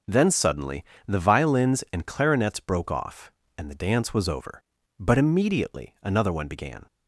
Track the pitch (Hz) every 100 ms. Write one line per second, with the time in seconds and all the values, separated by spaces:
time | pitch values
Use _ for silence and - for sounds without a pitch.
0 | - 113 180 - 85 71 69 71 - -
1 | - 98 90 110 160 131 127 131 - -
2 | - - 147 139 104 - - 90 82 69
3 | - - - _ _ - 76 71 90 117
4 | 113 113 90 69 - - _ _ _ _
5 | 95 120 151 175 202 135 - - - _
6 | 101 101 95 80 71 69 71 53 - _